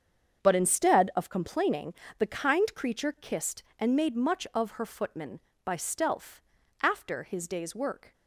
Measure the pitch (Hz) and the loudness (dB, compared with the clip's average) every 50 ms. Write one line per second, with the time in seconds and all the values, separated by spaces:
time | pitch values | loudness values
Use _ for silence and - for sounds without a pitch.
0 | _ _ _ _ _ _ _ _ _ 196 185 185 185 180 - - - 370 349 190 | _ _ _ _ _ _ _ _ _ 6 6 6 4 2 2 4 6 6 8 8
1 | 185 190 - - 170 - - 185 170 - - 302 392 359 196 147 143 - - - | 6 4 0 -4 -4 -2 -4 -4 -4 -2 -2 0 0 0 0 -2 -6 -12 -14 -14
2 | - - - _ 240 226 - - - 277 277 349 415 453 - - - 247 226 - | -20 -20 -4 _ -4 -4 -2 -2 0 2 4 4 2 0 -2 -4 -4 -4 -4 -2
3 | - 294 - _ - - 214 160 - - - - _ _ _ - 214 240 254 285 | -4 -4 -4 _ -8 -6 -6 -4 -4 -6 -8 -10 _ _ _ -2 2 2 4 4
4 | 320 311 226 233 247 311 370 - - - - 226 226 214 - - 226 - - - | 2 0 0 0 0 0 0 -2 -6 -6 -4 -4 -4 -4 -4 -8 -8 -8 -4 -6
5 | 208 - _ 160 156 127 - - _ _ _ _ _ 185 180 165 - - - - | -6 -6 _ -10 -10 -10 -12 -14 _ _ _ _ _ -6 -4 -4 -4 -6 -2 0
6 | 320 294 - - - - - - _ _ _ _ _ _ _ _ - 320 415 - | 0 0 0 -2 -6 -20 -20 -20 _ _ _ _ _ _ _ _ 0 0 0 0
7 | - - 165 123 151 - - 180 170 170 190 175 165 165 - 208 277 254 - - | -4 -6 -6 -6 -6 -6 -8 -8 -6 -4 -6 -6 -6 -6 -6 -6 -6 -6 -6 -8
8 | - - _ _ _ | -16 -20 _ _ _